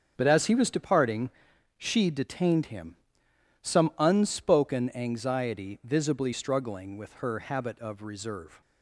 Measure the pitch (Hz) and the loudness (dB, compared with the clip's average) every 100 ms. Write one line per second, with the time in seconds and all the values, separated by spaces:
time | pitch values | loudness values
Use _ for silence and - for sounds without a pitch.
0 | _ - 131 156 - 233 240 175 - 180 | _ 0 4 4 4 2 2 0 2 4
1 | 120 110 123 _ _ _ _ _ - 233 | 4 0 -4 _ _ _ _ _ -2 0
2 | 185 139 127 - 180 165 147 104 82 - | 2 0 -6 0 2 2 0 -10 -14 -18
3 | _ _ _ _ _ _ - 180 160 - | _ _ _ _ _ _ 0 2 2 2
4 | 156 202 208 - - 156 143 127 123 123 | 4 4 2 -2 4 4 4 -2 -4 -4
5 | 120 117 127 131 123 101 98 101 117 151 | -6 -4 -4 -4 -4 -6 -10 -12 -2 0
6 | 147 135 131 117 - 135 120 98 95 101 | 0 -2 -2 -4 -2 -2 -2 -8 -10 -12
7 | 104 - 127 110 - 139 120 107 113 101 | -12 -8 -6 -6 -4 -6 -6 -8 -12 -10
8 | 107 101 110 101 78 - _ _ | -12 -10 -8 -10 -12 -20 _ _